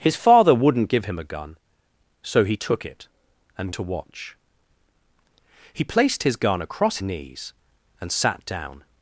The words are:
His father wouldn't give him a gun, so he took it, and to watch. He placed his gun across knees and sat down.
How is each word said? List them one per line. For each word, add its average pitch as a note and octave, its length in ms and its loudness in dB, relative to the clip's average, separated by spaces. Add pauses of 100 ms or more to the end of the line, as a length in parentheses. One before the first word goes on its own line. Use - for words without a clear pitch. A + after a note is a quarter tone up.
His D#3+ 140 2
father A3+ 400 6
wouldn't A#2+ 340 2
give A2+ 160 0
him F2 140 -6
a D#2+ 40 -10
gun, D2+ 340 -12 (640)
so A#2 200 2
he G2+ 140 -2
took - 280 -4
it, - 220 -16 (480)
and F#2+ 160 -8
to G#2 100 -8
watch. - 540 -10 (1400)
He - 140 -4
placed - 380 0
his B2+ 120 2
gun F#2+ 240 0
across G#3 420 -2
knees D2+ 500 -8 (480)
and F2+ 100 -8
sat - 360 -2
down. C#2+ 380 -10 (180)